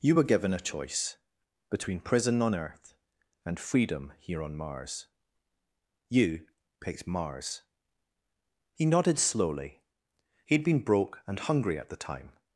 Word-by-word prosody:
You 155 +4 +7
were 165 -2 +7
given 100 -8 +3
a 90 - -2
choice - - -3 0.5
between 95 -3 -3
prison 120 +3 +3
on 115 -2 +3
Earth 80 -3 -10 0.5
and 85 0 -5
freedom 75 - 0
here 80 -3 -6
on 75 -1 -8
Mars. 70 -4 -8 1.0
You 80 -11 +3 0.3
picked - - -8
Mars." 85 -7 -5 1.1
He 160 - +1
nodded 170 -1 +5
slowly. 70 -3 +1 0.6
He'd 150 0 +4
been 155 -5 +3
broke 100 -3 +2
and 100 0 -6
hungry 130 - +1
at - - -12
the - - -10
time. - - -10
100 Hz, 135 wpm, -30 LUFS, 80-130 Hz, 1.1 s, You